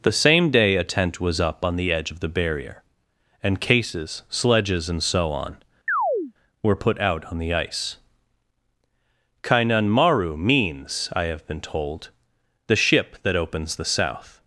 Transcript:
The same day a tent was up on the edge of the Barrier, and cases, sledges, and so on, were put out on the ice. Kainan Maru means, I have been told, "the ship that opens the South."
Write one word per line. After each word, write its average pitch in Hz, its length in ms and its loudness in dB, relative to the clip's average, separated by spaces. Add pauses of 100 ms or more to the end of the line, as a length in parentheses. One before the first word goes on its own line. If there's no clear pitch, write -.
The 110 80 4
same 165 380 4
day 107 280 4
a 87 60 0
tent 90 380 -2
was 87 180 0
up 80 240 0
on 87 120 -2
the 90 180 0
edge 80 180 -4
of 80 120 -12
the 82 80 -4
Barrier, 80 540 -4 (600)
and 98 160 0
cases, 101 680 0
sledges, 98 580 2
and 85 160 -2
so 85 300 0
on, - 240 -8 (1040)
were - 140 2
put 107 260 0
out 87 240 0
on 85 140 -8
the 82 160 -2
ice. - 420 -4 (1500)
Kainan 117 460 2
Maru 107 480 2
means, 87 760 -2
I 87 100 0
have 82 220 -6
been 80 140 -6
told, 76 500 -8 (560)
"the 110 80 4
ship - 480 2
that 90 140 0
opens 80 400 -4
the - 140 -6
South." - 560 -4